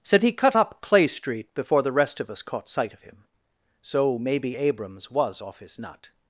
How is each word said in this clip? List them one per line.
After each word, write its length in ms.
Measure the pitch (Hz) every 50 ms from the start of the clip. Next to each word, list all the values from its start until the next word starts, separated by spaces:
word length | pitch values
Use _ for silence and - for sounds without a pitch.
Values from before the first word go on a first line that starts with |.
| _
Said 200 | - - 196 220
he 80 | 240
cut 260 | 240 - 254 269 -
up 260 | 226 202 - - _
Clay 260 | - - 214 202 165
Street 460 | 143 - - - 135 117 110 107 _ _
before 260 | - 127 - 160 143
the 100 | 131 135
rest 280 | 127 143 143 - - -
of 100 | 123 -
us 120 | 104 -
caught 280 | - - - 110 - -
sight 240 | - 139 120 101 -
of 80 | _
him 240 | - - 92 95 _ _ _ _ _ _ _ _ _ _ _ _
so 380 | _ - - 139 139 139 123 117
maybe 380 | 120 131 139 143 131 127 123
Abrams 560 | 120 143 147 127 107 104 95 98 98 - -
was 320 | 123 143 139 110 92 -
off 180 | 104 98 - -
his 180 | 101 85 -
nut." 320 | - 113 87 76 _ - - _ _ _